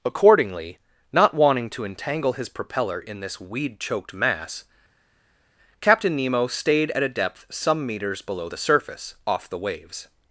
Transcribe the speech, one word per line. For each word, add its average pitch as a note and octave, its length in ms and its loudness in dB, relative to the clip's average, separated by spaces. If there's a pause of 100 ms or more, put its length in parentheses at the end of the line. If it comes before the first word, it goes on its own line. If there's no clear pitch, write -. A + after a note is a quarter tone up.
Accordingly, G#2 760 4 (340)
not F#3 200 4
wanting C3+ 380 4
to - 140 -6
entangle C3+ 480 -4
his A#2+ 160 -8
propeller G#2 500 -4
in G2+ 200 -10
this G2 200 -10
weed A2 400 -8
choked - 340 -6
mass, F#2+ 520 -4 (1160)
Captain G#3 340 4
Nemo B2+ 320 0
stayed D3+ 440 0
at C#3 120 -2
a C#3 60 -2
depth G#2+ 420 -4
some D#3 340 -2
meters G2+ 360 -6
below F2 280 -6
the F2 100 -10
surface - 580 0 (100)
off G2 240 -2
the F2+ 80 -8
waves. F2 500 -8 (220)